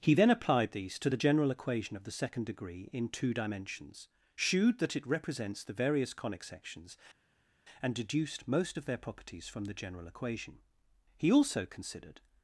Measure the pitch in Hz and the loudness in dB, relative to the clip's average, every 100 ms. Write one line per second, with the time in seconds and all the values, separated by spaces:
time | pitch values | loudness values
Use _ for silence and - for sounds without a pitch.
0 | - 151 226 233 - 127 110 104 92 - | 6 8 8 6 4 4 4 -2 -8 -2
1 | 143 123 147 151 143 127 - 117 107 104 | 0 2 4 4 4 0 -2 -2 -4 -8
2 | 104 - 127 123 110 107 95 87 98 127 | -10 -6 -4 -4 -6 -6 -8 -10 -8 -4
3 | 117 - 127 117 107 101 95 - 73 - | -4 -2 -2 0 -2 -6 -8 -12 -14 -18
4 | - _ _ - - 185 226 233 160 147 | -20 _ _ -2 2 6 4 4 -2 -2
5 | 120 160 - 135 104 101 - 104 131 147 | -2 -2 -2 -4 -4 -6 -8 -2 2 2
6 | 123 - 117 92 - 90 - - 85 - | 0 -4 -6 -6 -10 -14 -14 -14 -16 -20
7 | - _ _ _ _ _ - - 127 117 | -20 _ _ _ _ _ -20 -4 -2 -2
8 | 107 151 156 - - 139 185 - 135 123 | 0 0 0 -6 0 0 0 -4 -6 -6
9 | - - - 87 - 113 101 104 95 90 | -6 -12 -14 -12 -10 -8 -6 -6 -8 -8
10 | 85 - 123 110 - 69 _ _ _ _ | -12 -6 -4 -4 -8 -16 _ _ _ _
11 | _ _ 156 269 277 - 92 - 92 - | _ _ 6 6 6 0 -4 -8 -10 -12
12 | 82 - _ _ | -14 -20 _ _